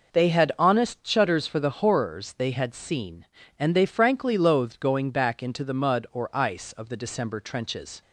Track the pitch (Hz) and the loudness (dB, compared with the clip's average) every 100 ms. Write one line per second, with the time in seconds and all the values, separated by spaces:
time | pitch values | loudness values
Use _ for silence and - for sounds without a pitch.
0 | _ 170 175 165 156 - 170 214 240 - | _ 2 4 4 2 4 4 4 0 -4
1 | - 226 196 165 - 156 143 - 214 180 | -2 2 4 2 0 -2 -2 0 2 2
2 | 98 82 104 - 131 131 127 - - 156 | 0 -6 -14 -6 -4 -2 -6 -6 -6 -6
3 | 95 85 - _ - _ 151 180 190 - | -6 -14 -20 _ -20 _ 0 2 2 4
4 | 233 262 262 214 170 143 120 - 139 135 | 2 2 -2 2 4 4 0 -2 0 0
5 | 135 131 123 117 123 123 135 131 139 120 | -2 0 -2 -2 -8 -6 -6 -2 0 0
6 | 113 123 117 135 123 90 - - 113 117 | -4 -8 -6 -2 -2 -4 -14 -14 -12 -10
7 | 120 - 117 107 - 127 113 - 69 - | -8 -6 -6 -8 -8 -8 -8 -10 -12 -18
8 | _ | _